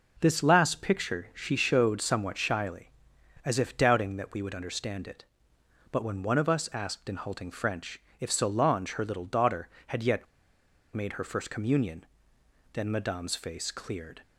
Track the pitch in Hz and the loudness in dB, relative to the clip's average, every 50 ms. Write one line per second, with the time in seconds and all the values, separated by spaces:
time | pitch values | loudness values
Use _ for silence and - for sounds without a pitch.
0 | _ _ _ - - 165 160 - - 143 170 180 165 - - - - - 196 - | _ _ _ 2 4 4 4 4 6 8 8 8 8 4 0 -4 0 0 0 0
1 | - - 95 87 90 - - - - - 143 123 - - 151 131 120 113 107 101 | 0 -4 -4 -6 -6 -10 -14 -12 -4 -2 0 0 2 4 6 6 6 6 2 0
2 | - - 127 110 101 92 90 - - - 120 107 104 95 82 90 - - _ - | 0 0 0 0 0 -4 -4 -4 -2 0 0 0 0 -4 -6 -10 -16 -20 _ -20
3 | _ - _ _ _ _ _ - - 147 117 127 120 - - - 135 123 120 113 | _ -20 _ _ _ _ _ -8 -4 -2 0 0 0 -2 2 4 6 6 6 6
4 | 104 98 98 95 - - - 107 98 98 95 90 90 90 - - - 113 98 98 | 4 -2 -4 -6 -8 -6 -6 -6 -4 -4 -6 -6 -8 -6 -8 -6 -6 -6 -6 -6
5 | 90 - - - - _ _ _ _ _ _ _ _ _ _ _ _ _ - 127 | -8 -10 -12 -16 -20 _ _ _ _ _ _ _ _ _ _ _ _ _ -4 -2
6 | 107 110 101 95 92 104 120 143 151 165 165 156 - - - 113 104 95 - - | -2 -2 -4 -2 0 2 2 2 4 2 0 0 -2 -6 -6 -6 -6 -6 -8 -8
7 | _ - 98 - - 101 98 - 95 87 - - - 113 92 85 - - - - | _ -8 -8 -6 -6 -8 -8 -8 -10 -12 -6 -2 -2 -2 -2 -2 -8 -12 -14 -16
8 | _ _ _ _ 131 - - - 120 101 101 113 135 160 127 98 95 - - - | _ _ _ _ -4 -4 0 0 0 0 2 4 4 4 2 0 -2 -6 -4 -4
9 | 107 104 104 92 90 92 - 113 120 120 95 85 85 - - - - - - 120 | -4 -4 -4 -6 -6 -2 2 4 4 4 2 0 -8 -12 -18 -20 -10 -6 -6 0
10 | 113 120 110 - - _ _ _ _ _ _ _ _ _ _ _ _ _ - 107 | 2 2 2 0 -2 _ _ _ _ _ _ _ _ _ _ _ _ _ -8 -6
11 | 104 101 - - 95 - - 107 - - - 117 107 117 139 147 120 90 80 85 | -6 -6 -6 -6 -8 -4 -4 -6 -6 -4 -6 -4 0 2 2 2 2 -2 -4 -10
12 | - _ _ _ _ _ _ _ _ _ _ _ _ _ - 117 104 104 107 110 | -16 _ _ _ _ _ _ _ _ _ _ _ _ _ -6 -4 -2 0 -2 -2
13 | 101 110 92 90 87 85 - - - 92 82 90 - - - - - - 104 87 | -2 -2 -4 -4 -4 -6 -6 -6 -6 -10 -8 -6 -8 -8 -8 -10 -8 -8 -8 -8
14 | 80 80 - - - _ _ | -8 -12 -16 -20 -20 _ _